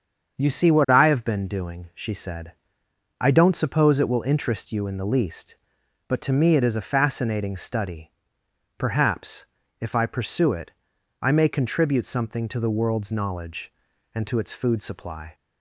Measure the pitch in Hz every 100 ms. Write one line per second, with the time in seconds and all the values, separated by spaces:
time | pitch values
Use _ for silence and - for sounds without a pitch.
0 | _ _ _ - 139 - 170 156 135 127
1 | 156 139 113 101 95 98 90 87 85 -
2 | - 98 - 85 82 _ _ _ _ _
3 | _ _ 131 139 180 - 147 156 151 139
4 | 120 123 104 147 - 110 - 107 101 95
5 | 98 131 92 - - - _ _ _ _
6 | _ 127 - 135 165 156 123 110 - 135
7 | 139 - 117 107 101 95 - 113 95 82
8 | 78 _ _ _ _ _ _ _ 123 127
9 | 131 92 - - - _ _ _ 117 117
10 | 120 - 113 - 165 87 - _ _ _
11 | _ _ 127 151 156 147 123 - 156 135
12 | 107 127 113 117 113 123 113 107 113 113
13 | 101 110 101 90 85 - - _ _ _
14 | _ 113 110 120 101 - 123 113 - -
15 | 87 80 78 - _ _